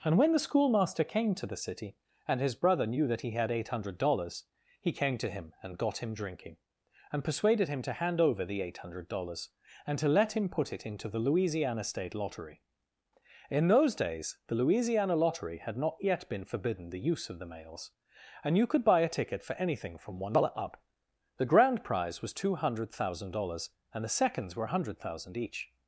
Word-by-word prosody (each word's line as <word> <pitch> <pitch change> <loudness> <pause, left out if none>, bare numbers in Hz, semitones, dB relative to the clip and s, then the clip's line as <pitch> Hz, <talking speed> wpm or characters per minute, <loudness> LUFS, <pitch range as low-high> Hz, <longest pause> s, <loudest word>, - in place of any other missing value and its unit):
And 160 +1 +4
when 305 +7 +7
the 315 - +5
schoolmaster 240 - +3
came 215 +4 0
to 185 - -6
the - - -7
city - - -7 0.3
and 130 - +1
his 135 -3 +1
brother 180 -6 +3
knew 135 +7 +1
that 120 -2 -1
he 120 -3 -5
had 115 0 0
eight 115 -1 -2
hundred 100 -6 -5
dollars, 130 -12 0 0.4
he - - 0
came 135 -4 0
to - - -3
him 80 -2 -10
and 90 -2 -10
got 110 -3 -1
him 110 -2 -5
drinking 100 -4 -9 0.5
and 145 -2 -3
persuaded 205 - +3
him 145 -3 -3
to - - -4
hand 170 0 -1
over 165 - +4
the 100 -1 -4
eight 90 -1 -6
hundred 90 0 -11
dollars 85 -2 -6 0.4
and 145 0 -2
to 150 - +2
let 215 +7 +4
him 205 -4 +1
put 155 -4 -2
it - - -7
into 110 +1 -7
the 115 +2 -4
Louisiana 150 - +2
State 90 -1 -5
lottery. 100 -2 -7 0.9
In 150 +4 +3
those 255 - +7
days 80 -2 -3
the 115 - -3
Louisiana 205 - +3
Lottery 160 - 0
had 115 0 -7
not 160 +4 -1
yet 190 -4 0
been 95 -2 -5
forbidden 100 -7 -5
the 90 - -7
use 165 +2 -1
of 90 - -10
the 90 - -10
mails, 80 0 -13 0.5
and 165 +6 +4
you 235 - +5
could 300 -3 +2
buy 170 - +8
a 165 - +3
ticket 165 - -3
for - - -6
anything 160 - -3
from 95 +3 -12
one 100 +2 -5
dollar - - +5
up. - - -7 0.6
The 130 - +1
Grand 250 - +7
Prize 85 -1 -2
was - - -6
two 195 -1 0
hundred 115 -9 -2
thousand 95 +1 -4
dollars, 85 -5 -4 0.2
and 110 0 -4
the - - -5
Seconds 130 - +1
were 110 -1 -3
a - - -9
hundred 185 -3 -2
thousand 85 +5 -8
each. 120 - -6
130 Hz, 210 wpm, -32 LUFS, -, 0.9 s, buy